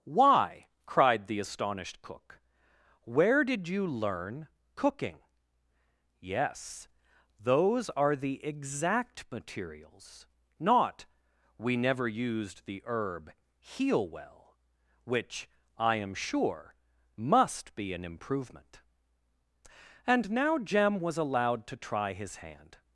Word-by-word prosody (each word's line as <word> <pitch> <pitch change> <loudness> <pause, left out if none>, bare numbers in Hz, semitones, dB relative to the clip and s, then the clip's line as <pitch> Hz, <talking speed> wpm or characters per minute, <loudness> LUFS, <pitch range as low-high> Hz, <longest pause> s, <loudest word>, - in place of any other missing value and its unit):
'Why,' 270 +4 +6 0.2
cried 110 -4 +5
the 105 -2 -3
astonished 100 -2 -6
cook, - - -18 0.6
'where 215 - +5
did 250 - -2
you 195 +2 -1
learn 110 - -5 0.3
cooking? 275 - -2 1.0
Yes, - - -4 0.5
those 180 - +3
are 145 +1 +3
the 135 -1 -5
exact 155 - -3
materials, 85 - -12 0.3
not - - +3 0.5
we 125 +3 0
never 130 0 +1
used 110 -3 -5
the 100 -2 -9
herb 95 -10 -5 0.3
heal 265 - -1
well, - - -18 0.5
which, - - -3 0.3
I 115 0 +3
am 100 -2 -6
sure, - - -2 0.4
must - - +3
be 100 -3 -5
an 90 0 -8
improvement.' 125 +10 -8 1.3
And 245 -4 +4
now 290 +7 +3
Jem 205 - +3
was 170 -2 -3
allowed 120 -6 0
to - - -10
try 105 -3 -3
his 95 0 -10
hand. 75 -2 -18
120 Hz, 105 wpm, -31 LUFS, -, 1.3 s, Why